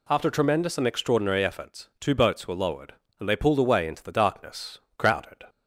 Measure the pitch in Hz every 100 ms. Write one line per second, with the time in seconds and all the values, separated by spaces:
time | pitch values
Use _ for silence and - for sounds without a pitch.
0 | _ 147 160 143 143 151 175 - 123 -
1 | - 117 101 95 95 - 78 - - _
2 | - 135 113 - - 90 92 69 69 _
3 | _ _ 101 104 147 143 123 107 82 76
4 | - 113 101 - - - - - _ -
5 | 110 - - - - _